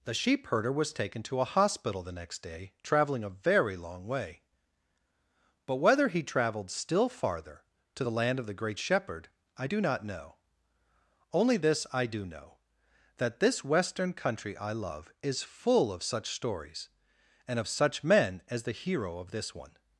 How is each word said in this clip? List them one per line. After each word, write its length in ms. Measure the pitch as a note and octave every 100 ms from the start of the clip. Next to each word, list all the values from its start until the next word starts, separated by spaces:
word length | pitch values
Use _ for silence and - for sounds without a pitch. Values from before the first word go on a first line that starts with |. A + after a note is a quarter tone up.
The 100 | -
sheep 320 | A2+ A#3+ C#4 -
herder 240 | A2+ A2+
was 220 | C#3 D3+
taken 280 | - G2+ A#2
to 180 | - B2+
a 100 | B2+
hospital 500 | F#3+ G3+ - A#2 F#2+
the 100 | F2+
next 300 | F2 F2 -
day, 320 | E2+ E2 F#2+ _
traveling 420 | - D3+ D3 C3
a 60 | G#2
very 480 | F#2+ E3+ G3 A#2 F#2
long 300 | E2+ F2+ G2
way. 340 | C3+ G2+ - _ _ _ _ _ _ _ _ _ _ _ _ -
But 80 |
whether 320 | C3 F3+ C#4 C#4
he 160 | E3+
traveled 480 | D3 C3+ A#2 G#2+ F#2+
still 360 | - - F3 B3
farther, 560 | - A2+ E2+ D#2 D2 _ _ _
to 120 | -
the 80 | B2
land 280 | A2+ A#2+ C3
of 60 | A2
the 80 |
Great 260 | G2 A2 G2+
Shepherd, 520 | - F#3+ - E2 D#2+ _ _ -
I 100 |
do 160 | C3 G#3
not 240 | E3+ B2
know. 320 | G#2 F2+ C#2+ _ _ _ _ _ _ _ _ _ _
Only 240 | E3 A#3+
this 300 | A3+ D#3 D#3 -
I 140 | B2+ B2
do 180 | G#2+
know: 320 | F#2 D#2 D2 - _ _ _ _ _ -
that 200 | A#2+ -
this 240 | A3 -
Western 480 | C3+ D#3 F3+ - F#3
country 460 | E3+ C3+ A2+ G#2 F#2+
I 160 | G#2
love 400 | A2 F#2 D2+ D#2 _
is 260 | C#3+ C3 -
full 460 | - A#3+ B3 B2
of 100 | F2+
such 320 | - A2+ -
stories, 540 | - B2 F#2 D2+ - - _ _ _ _ _ -
and 100 | A#2+
of 100 | A2
such 360 | - D3 -
men 380 | D3 G#3 G#2+ F#2 -
as 140 | A#2+
the 120 | A#2+
hero 440 | G#2+ F#3 F3 F#2+ F2
of 120 | F2+
this 240 | A2 -
one. 220 | E2+ D2 _ _